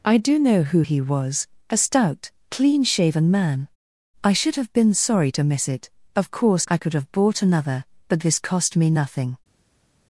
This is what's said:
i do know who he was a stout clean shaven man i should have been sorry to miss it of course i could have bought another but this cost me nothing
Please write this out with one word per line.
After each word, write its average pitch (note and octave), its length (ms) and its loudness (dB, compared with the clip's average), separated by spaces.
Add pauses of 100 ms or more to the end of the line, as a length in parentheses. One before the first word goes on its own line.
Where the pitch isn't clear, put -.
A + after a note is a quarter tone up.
i A3 140 4
do C#4 220 0
know A3+ 240 4
who D#3+ 180 2
he D3 220 0
was C3+ 460 -4 (220)
a A3+ 80 -4
stout G#3+ 540 -2 (200)
clean C#4+ 340 2
shaven E3 460 0
man D3+ 360 -2 (560)
i G3+ 100 2
should D#4 220 -2
have C4+ 180 -6
been A3 220 4
sorry E3+ 380 0
to D3+ 100 -2
miss D3 240 -2
it C3 220 -8 (260)
of G3 160 -2
course G3 380 0
i F3 80 0
could D#3+ 160 -4
have C#3+ 180 -4
bought G#3 320 0
another D3+ 420 0 (220)
but D#3+ 140 0
this D#3+ 180 0
cost - 380 -4
me D#3+ 140 4
nothing C3+ 480 -2 (800)